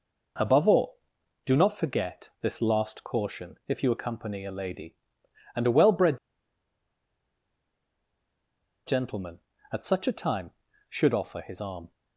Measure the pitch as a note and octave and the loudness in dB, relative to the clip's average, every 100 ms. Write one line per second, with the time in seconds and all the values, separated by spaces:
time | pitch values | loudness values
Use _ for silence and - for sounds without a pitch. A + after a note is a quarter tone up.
0 | _ _ _ - G#2+ C3+ F#3 E3 - - | _ _ _ -4 4 4 6 4 4 -10
1 | _ _ _ _ - C3 G3+ - D3 A#2 | _ _ _ _ 0 4 4 2 -2 -2
2 | F2+ - - _ A2 - A2+ G#2+ A2 - | -4 -8 -20 _ -4 0 2 2 0 -8
3 | - A#2 G#2 - F2+ - - C3+ C3 A#2 | -4 -4 -4 -8 -14 -16 -6 0 0 0
4 | - A2+ G#2+ G2+ F#2+ F#2+ F#2+ E2 E2 _ | -4 -6 -6 -6 -6 -6 -6 -6 -12 _
5 | _ _ _ _ - - A#2+ B2 G3+ F3+ | _ _ _ _ -10 -2 2 6 4 4
6 | F3+ C3 _ _ _ _ _ _ _ _ | 2 0 _ _ _ _ _ _ _ _
7 | _ _ _ _ _ _ _ _ _ _ | _ _ _ _ _ _ _ _ _ _
8 | _ _ _ _ _ _ _ _ - C3 | _ _ _ _ _ _ _ _ -2 -2
9 | B2+ G2+ F#2 F2 _ _ _ A2 - F#3 | -2 -6 -8 -12 _ _ _ -8 -2 0
10 | B3+ - E3 G#2 F2 _ _ _ _ - | 0 -2 -2 -4 -6 _ _ _ _ 0
11 | D3 A2+ - F2 - F#2 G2+ F2+ E2+ _ | 2 2 -4 -10 -10 -8 -8 -8 -12 _
12 | _ | _